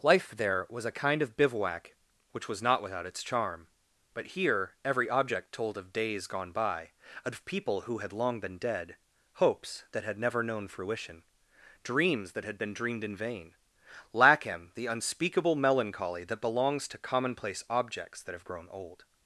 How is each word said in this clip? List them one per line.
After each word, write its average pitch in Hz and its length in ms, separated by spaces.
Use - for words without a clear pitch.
Life 180 320
there 98 320
was 117 160
a 113 80
kind 147 300
of 120 160
bivouac, 104 580
which - 160
was 104 120
not 123 220
without 92 240
its 92 160
charm. 90 460
But 110 120
here 123 560
every 127 240
object 120 440
told 110 260
of 92 160
days 110 320
gone 92 260
by; 87 400
of 120 220
people 117 360
who 117 180
had 101 120
long 117 280
been 92 180
dead; 90 400
hopes - 580
that 107 120
had 104 140
never 117 240
known 110 260
fruition; 92 560
dreams 127 480
that 107 140
had 104 120
been 104 160
dreamed 117 300
in 104 120
vain; 98 400
lack 135 320
him 85 300
the 120 140
unspeakable 165 680
melancholy 107 680
that 107 180
belongs 131 460
to - 100
commonplace 127 720
objects 117 540
that 92 100
have 87 100
grown 87 260
old. 92 360